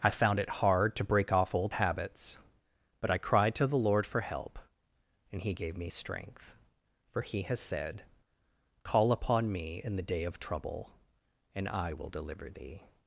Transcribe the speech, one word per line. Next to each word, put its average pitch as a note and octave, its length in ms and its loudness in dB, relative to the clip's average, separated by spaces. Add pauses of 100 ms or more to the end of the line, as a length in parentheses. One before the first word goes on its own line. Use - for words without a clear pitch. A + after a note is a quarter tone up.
I G#2+ 60 6
found G#2 300 2
it - 220 -4
hard G2+ 340 4
to - 80 -2
break G2+ 280 2
off F#2 220 4
old F#2 220 0
habits, - 640 -2 (640)
but G2+ 100 -2
I F#2 60 2
cried G#2+ 380 4
to C#3 120 2
the C#3 100 0
Lord G#2 280 4
for A#2 160 -4
help, - 360 -8 (720)
and F#2 120 -6
he G2 120 -2
gave D#2+ 220 -6
me E2+ 140 -6
strength, - 680 -8 (560)
for A2+ 120 -2
he G2+ 220 -4
has B2 160 0
said, D#2 440 -2 (800)
'Call A#2 280 4
upon A#2 400 2
me E2 320 -6
in G2+ 120 -4
the F2+ 120 -4
day E2+ 160 0
of F2 140 -4
trouble, - 540 -6 (640)
and G2 120 -2
I F2 260 -2
will D#2+ 160 -8
deliver D2+ 380 -8
thee. C#2 400 -14 (180)